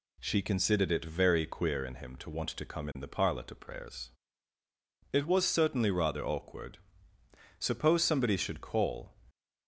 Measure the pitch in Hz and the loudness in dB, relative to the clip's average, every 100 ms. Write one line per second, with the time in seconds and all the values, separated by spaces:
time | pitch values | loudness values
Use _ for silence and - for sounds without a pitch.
0 | _ - - 101 - 95 - 104 87 82 | _ -10 0 0 2 0 2 2 4 2
1 | 80 80 92 85 78 - 85 69 65 62 | 0 2 4 4 0 -2 0 0 -4 -8
2 | 65 64 - 78 78 - 76 85 76 69 | -10 -10 -8 -4 -4 -6 -8 -6 -6 -8
3 | 71 - 95 67 - - - - - - | -8 0 0 0 -8 -14 -12 -12 -10 -12
4 | - _ _ _ _ _ _ _ _ _ | -14 _ _ _ _ _ _ _ _ _
5 | _ 143 151 185 180 - 156 131 110 90 | _ -2 2 2 2 2 2 4 2 4
6 | 80 71 60 73 - 57 58 - - - | 2 0 -2 -2 -4 -12 -12 -14 -20 -20
7 | - _ _ - - _ - 113 156 170 | -20 _ _ -20 -20 _ -4 2 4 4
8 | - 147 120 95 - 82 - 110 87 60 | 4 2 4 2 0 -6 -2 0 0 -2
9 | - - - _ _ _ | -12 -20 -20 _ _ _